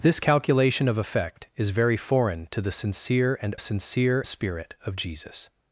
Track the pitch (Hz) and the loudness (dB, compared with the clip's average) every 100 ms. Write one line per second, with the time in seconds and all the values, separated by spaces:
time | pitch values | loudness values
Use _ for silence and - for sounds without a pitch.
0 | 165 165 - 147 - 131 131 - 131 110 | 4 4 4 2 4 4 4 2 0 0
1 | 104 113 82 _ - - 104 98 117 113 | -2 -2 -4 _ -16 -4 -2 2 2 0
2 | - 131 113 82 82 - 98 - 104 92 | 0 2 2 -2 -6 -4 -2 -2 -2 -2
3 | - 123 127 135 104 - - 104 - 127 | 0 2 0 -2 -4 -4 -2 -2 0 2
4 | 127 127 - - 101 85 82 - - 95 | 2 2 0 -2 -4 -6 -10 -10 -8 -6
5 | 85 78 - - - _ _ | -6 -8 -8 -8 -8 _ _